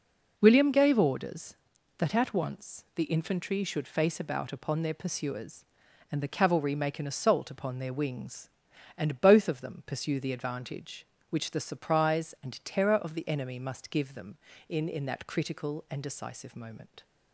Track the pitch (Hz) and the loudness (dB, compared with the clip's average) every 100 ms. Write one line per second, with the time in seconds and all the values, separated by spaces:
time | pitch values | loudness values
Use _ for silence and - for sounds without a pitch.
0 | _ _ _ _ 214 247 285 269 285 240 | _ _ _ _ 8 10 6 6 6 6
1 | 151 127 - 165 - - _ _ _ - | 4 2 -6 -10 -14 -20 _ _ _ -4
2 | 156 226 247 196 143 139 - - _ - | 0 0 0 -2 -4 -8 -14 -18 _ -6
3 | 156 160 - 185 - 196 190 151 135 - | 0 -2 0 -6 -2 -4 -2 -4 -4 0
4 | 160 - 147 139 139 143 - 156 160 160 | 0 -2 -6 -6 -6 -8 -4 -2 -2 -4
5 | 175 - 143 120 - - _ _ _ _ | -6 -4 -4 -6 -10 -16 _ _ _ _
6 | _ 147 139 - 185 175 143 147 143 - | _ -4 -4 2 4 4 2 0 -2 -4
7 | 143 - 226 160 123 135 135 127 131 131 | -8 0 2 2 0 -8 -6 -4 -6 -2
8 | 143 127 127 - - _ _ - - - | -2 -4 -10 -14 -20 _ _ -20 -20 -4
9 | 156 131 190 214 190 131 - - - 131 | -2 6 10 10 8 -6 -8 -12 -10 -6
10 | - 139 131 127 123 123 123 151 - - | -2 -2 -2 -4 -6 -6 -8 -10 -12 -18
11 | _ _ _ 160 - 156 - 139 - 160 | _ _ _ -4 -2 -6 -6 -12 0 4
12 | 156 160 165 - 131 - - - 202 214 | 4 2 -4 -10 -12 -12 -6 0 2 2
13 | 165 160 - 147 127 127 131 127 - 156 | 0 -6 -4 -4 -4 -6 -8 -10 -4 -2
14 | 135 135 95 - - - - 156 160 151 | -2 -8 -14 -18 -20 -20 -6 -4 -2 -4
15 | 139 127 - - 156 156 147 151 - 139 | -6 -6 -4 -4 -4 -6 -6 -8 -8 -8
16 | 139 - 120 120 123 120 113 107 - - | -8 -8 -10 -10 -14 -14 -14 -16 -18 -20
17 | _ _ _ | _ _ _